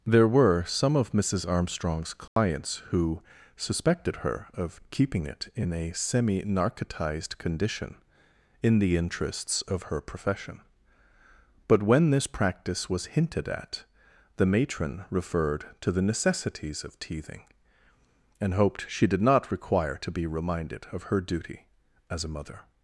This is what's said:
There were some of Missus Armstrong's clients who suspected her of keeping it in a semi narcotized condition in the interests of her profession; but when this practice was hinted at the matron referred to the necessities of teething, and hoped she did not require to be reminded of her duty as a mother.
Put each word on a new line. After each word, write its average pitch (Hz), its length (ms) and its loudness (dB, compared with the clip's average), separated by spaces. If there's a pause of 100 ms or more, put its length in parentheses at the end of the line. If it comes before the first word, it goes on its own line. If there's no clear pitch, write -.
There 113 220 8
were 107 380 6
some 143 300 0
of 131 180 2
Missus 101 320 0
Armstrong's 87 680 -2
clients - 640 -2 (100)
who 82 340 0 (340)
suspected - 640 -2
her - 380 -6
of 85 340 -8
keeping 98 380 0
it - 260 -12
in 92 180 -4
a 85 220 -6
semi 110 480 0
narcotized 87 960 -4
condition - 600 -4 (640)
in 113 180 6
the 92 160 4
interests - 640 -2
of - 240 -6
her 76 160 -4
profession; - 640 -6 (1040)
but 104 140 8
when 139 300 6
this 139 160 2
practice - 600 -2
was 90 240 -2
hinted - 380 0
at - 340 -10 (540)
the 98 80 4
matron 95 640 0
referred 80 560 -2 (160)
to 101 100 0
the 92 160 2
necessities 104 760 -4
of - 160 -14
teething, 80 460 -10 (960)
and 98 140 0
hoped 98 360 2
she - 160 2
did 92 140 2
not 127 320 4
require 85 460 0
to - 120 -8
be 87 160 -4
reminded 80 680 -4
of - 180 -6
her 101 80 2
duty - 480 -6 (420)
as 82 140 -6
a 78 80 -8
mother. 73 300 -12 (220)